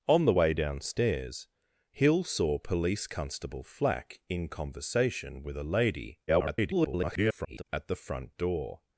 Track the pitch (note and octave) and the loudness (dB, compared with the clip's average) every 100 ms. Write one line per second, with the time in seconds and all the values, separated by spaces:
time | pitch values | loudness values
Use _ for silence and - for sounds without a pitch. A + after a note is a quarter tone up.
0 | - E3 D3 F2+ D#2+ D#2+ D2+ C#2 - - | 4 6 6 6 6 4 0 -2 -6 0
1 | A#2 C#2+ B1+ - - _ _ _ _ - | 0 0 -4 -12 -16 _ _ _ _ 2
2 | C#3 E3 F3+ - E2 D2 - F2 F2 G2 | 4 4 0 0 0 0 0 0 0 -2
3 | - - C#2 - C2+ C2 - - C#3+ B1 | -6 -6 -6 -8 -10 -10 -14 -2 -2 -2
4 | - - _ F2 E2 - D2 C#2 - A#2+ | -8 -20 _ -4 -4 -6 -8 -6 -4 0
5 | B2+ - C2+ C2+ C#2+ C#2+ C#2+ G2 A#2+ D2 | 0 -2 -10 -10 -8 -6 -2 2 0 -2
6 | A1 - - D#2+ C#2+ - G#2 F#3 D3+ F2 | -12 -12 2 2 2 -2 0 2 2 0
7 | D#2+ - A2 - D#2+ - - D2+ - F#2 | -2 0 0 0 -10 -8 -8 -8 -4 -8
8 | - C#2 C2 - F2 E2+ A#1+ - _ | -4 -8 -8 -4 -2 -2 -6 -12 _